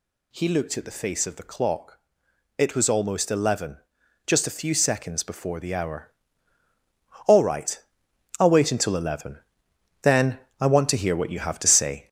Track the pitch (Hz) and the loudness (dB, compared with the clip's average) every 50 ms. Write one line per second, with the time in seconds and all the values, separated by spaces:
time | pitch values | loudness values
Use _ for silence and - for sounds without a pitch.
0 | _ _ _ _ _ _ _ - 170 170 175 151 127 - - 120 - - - - | _ _ _ _ _ _ _ -4 -2 0 2 0 0 -2 -6 -8 -8 -10 -10 -6
1 | - 101 90 - - 95 87 - 90 - - - 131 107 82 - - - - _ | -6 -4 -4 -4 -6 -6 -6 -14 -16 -18 -4 -2 0 0 0 -2 -6 -20 -20 _
2 | _ _ _ _ _ _ _ _ _ _ _ - 143 135 - 127 113 - 113 107 | _ _ _ _ _ _ _ _ _ _ _ 0 0 0 2 0 0 2 2 0
3 | 104 101 98 95 - - 107 101 104 107 104 98 90 76 73 - _ _ _ _ | 0 -2 -2 -4 -2 -2 -2 0 2 0 0 0 -4 -10 -12 -16 _ _ _ _
4 | _ _ _ _ _ - 170 156 - - - - - 160 156 - - - 113 - | _ _ _ _ _ 0 0 0 0 -4 -8 -6 -4 -4 0 0 0 0 -2 -4
5 | - 90 82 82 - - 87 - - 90 85 82 87 90 92 90 85 80 78 78 | -6 -8 -8 -8 -8 -8 -12 -10 -8 -8 -8 -6 -6 -6 -4 -4 -4 -4 -8 -10
6 | - _ _ _ _ _ _ _ _ _ _ _ _ _ _ _ _ _ _ _ | -12 _ _ _ _ _ _ _ _ _ _ _ _ _ _ _ _ _ _ _
7 | _ _ - - - - 214 202 131 92 76 73 - - - - _ _ _ _ | _ _ -20 -4 4 6 6 6 6 2 -2 -4 -6 -10 -10 -10 _ _ _ _
8 | _ _ _ _ _ _ - - 185 175 165 156 147 - 139 117 - 107 98 87 | _ _ _ _ _ _ 0 2 4 6 6 6 4 4 0 -2 0 -2 -2 -2
9 | 82 80 76 - - 71 71 - _ _ _ _ _ _ _ _ _ _ _ _ | -2 -4 -4 -6 -8 -14 -16 -16 _ _ _ _ _ _ _ _ _ _ _ _
10 | - 143 131 131 131 131 120 - - _ _ _ 135 139 135 143 139 135 - 113 | 2 4 4 4 2 0 -2 -6 -16 _ _ _ 2 4 4 4 4 2 -2 0
11 | 98 95 87 82 87 90 90 85 80 85 80 - - - - - - 71 69 69 | 0 0 0 0 -2 -4 -6 -6 -6 -6 -6 -2 2 4 4 4 2 0 -6 -8
12 | - _ | -12 _